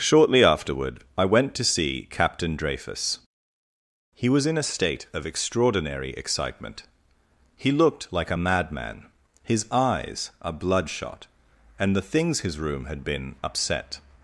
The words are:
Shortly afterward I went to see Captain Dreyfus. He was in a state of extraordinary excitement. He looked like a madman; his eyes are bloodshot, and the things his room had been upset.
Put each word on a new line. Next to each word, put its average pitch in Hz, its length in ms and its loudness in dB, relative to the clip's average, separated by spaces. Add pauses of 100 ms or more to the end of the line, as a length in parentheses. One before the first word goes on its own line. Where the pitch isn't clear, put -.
Shortly 147 420 6
afterward 67 600 2 (120)
I 92 100 4
went 117 280 4
to 123 100 -4
see 69 460 0
Captain 85 460 0
Dreyfus. 69 640 -6 (960)
He 120 140 0
was 139 180 2
in 160 100 0
a 151 60 0
state - 500 -2
of 78 140 -6
extraordinary 82 920 0
excitement. - 640 -6 (760)
He - 160 0
looked 151 400 2
like 87 200 -2
a 90 40 0
madman; 78 720 -2 (360)
his 113 260 0
eyes 123 600 -2 (100)
are 85 140 -6
bloodshot, 87 760 -2 (500)
and 98 160 2
the 98 80 2
things 160 380 0
his 82 180 -4
room 71 280 -4
had 71 180 -10
been 67 400 -6
upset. - 560 -4 (240)